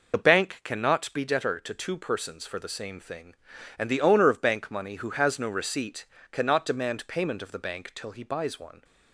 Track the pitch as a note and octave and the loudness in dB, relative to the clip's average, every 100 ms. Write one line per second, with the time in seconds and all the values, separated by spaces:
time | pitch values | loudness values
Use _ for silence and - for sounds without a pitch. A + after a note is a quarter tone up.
0 | _ G#2+ D#3 F3+ F#3+ - - A2+ A#2+ D#3+ | _ 4 6 6 4 -6 -6 -2 2 0
1 | - C#3+ C3+ C#3 A2+ E2+ - G#2+ - F#3 | -2 -6 -2 0 0 -4 -8 -8 -6 -6
2 | - A2+ - D#2+ - G2 F2+ - G2 F#2 | -2 -2 -4 -10 -10 -10 -8 -8 -8 -12
3 | - E2+ E2+ - - - - - A2+ C3 | -12 -14 -14 -20 -20 -20 -16 -8 -2 4
4 | D#3 G#3 E3 A2+ A#2+ A2 - G#2 G2 G2+ | 6 8 8 6 2 2 -4 -6 -6 -6
5 | A#2 C#3 C#3+ C3+ A#2 G2 - C#3+ A2 - | -6 2 2 2 -4 -2 -2 -4 -6 -10
6 | - - - - B2 D3+ - C3 B2 A#2 | -18 -20 -10 -2 2 2 2 -2 -2 -4
7 | - E3+ F3 G#2 G2 G2 F#2+ F2+ - - | -6 -4 -2 -4 -8 -8 -8 -8 -12 -12
8 | A2 G#2+ A2+ D3 D3+ - E2+ E2 _ _ | -12 -12 -8 -4 -4 -6 -16 -20 _ _
9 | _ | _